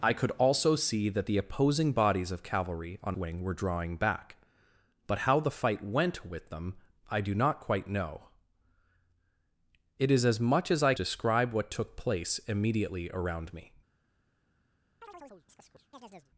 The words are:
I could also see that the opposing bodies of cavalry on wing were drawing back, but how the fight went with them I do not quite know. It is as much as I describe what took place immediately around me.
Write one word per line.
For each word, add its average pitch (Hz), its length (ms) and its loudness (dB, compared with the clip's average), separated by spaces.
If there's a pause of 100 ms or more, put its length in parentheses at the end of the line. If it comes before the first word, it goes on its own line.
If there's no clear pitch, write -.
I 113 100 4
could 120 180 0
also 143 440 4
see 107 340 0
that 98 180 -2
the 101 100 2
opposing 143 560 2
bodies 98 380 2
of 90 120 -8
cavalry 90 600 -4
on 95 120 -2
wing 87 260 -4
were 92 120 -2
drawing 85 420 -2
back, - 400 -2 (720)
but 101 120 -2
how 139 200 2
the 151 120 -2
fight - 320 -2
went 143 420 -2
with 85 240 -10
them 82 260 -8 (340)
I 107 120 0
do 98 120 -2
not 131 280 0
quite 101 260 -2
know. 92 420 -6 (1700)
It 135 140 4
is 123 140 6
as 117 160 4
much 135 280 2
as 151 140 4
I 135 100 6
describe 117 580 0
what 107 200 0
took - 240 -6
place 92 440 -2
immediately 101 680 -2
around 85 420 -4
me. - 240 -16 (2500)